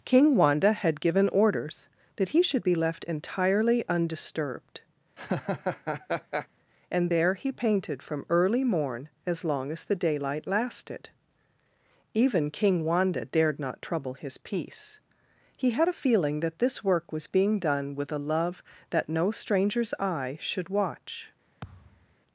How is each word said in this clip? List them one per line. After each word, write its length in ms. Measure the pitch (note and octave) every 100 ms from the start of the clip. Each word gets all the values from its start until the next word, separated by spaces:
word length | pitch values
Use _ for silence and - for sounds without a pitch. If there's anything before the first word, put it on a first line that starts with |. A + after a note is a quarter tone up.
King 320 | - B3+ D4+
Wanda 380 | B3 D3+ D3 G3
had 280 | G#3+ E3+ D3
given 280 | E3+ F3+ G3
orders 580 | F#3+ G#3+ B2 D3 - - _ _
that 140 | - F#3+
he 120 | D#4
should 220 | F4+ B3
be 120 | F3+
left 280 | E3 D#3+ E3
entirely 840 | - D#3 - - F#3 G3+ A3+ A#3+ -
undisturbed; 920 | F3 E3 D#3+ - - C#3+ - _ - _ _ _ - - D#3 - E3 F#3+ - - D3 - E3+ _ D#3 - _ _ _ _
and 220 | F3+ F3
there 240 | E3 E3+
he 180 | F#3+ C4+
painted 500 | C4 A#3 G#3 - C3+
from 240 | - D3 -
early 340 | E3+ F#3 A#3+
morn 460 | C4 F3+ C#3 A#2+ D3 _ -
as 180 | E3+
long 260 | E3 C#3 C3+
as 140 | D#3+
the 120 | - F#3+
daylight 520 | E3 D3 C#3 D3 E3
lasted. 640 | G3 B3 - - - - _ _ _ _ _ _ _ _ _ _
Even 360 | A3 B3+ G#3+ D3
King 340 | - G#3 F3+
Wanda 420 | D#3 F3 F#3+ D3 B2
dared 340 | D#3+ D#3+ D3
not 220 | C#3 -
trouble 320 | - E3 C#3
his 240 | B2+ C#3 -
peace 600 | - F#3+ - - - - _ _ _ _ _
he 180 | _ B3+
had 160 | A3+ E4
a 60 |
feeling 460 | F4 C4 A3 D3 D3+
that 180 | E3 -
this 260 | - -
work 280 | G3+ F3 -
was 160 | D#3 -
being 320 | F#3+ G3 G#3+
done 340 | E3+ C#3+ C#3
with 180 | C#3 C#3+
a 60 | D3
love 460 | C#3+ D#3 E3+ F#3 - - _
that 180 | E3 -
no 220 | D#3+ F#3
stranger's 640 | A3 - G3 G3+ A#3+ A#3 -
eye 360 | G3 D#3+ C3 D#3
should 280 | - - F3
watch. 640 | G3+ F#3+ - - - - _ _ _ - - - _ _ _ _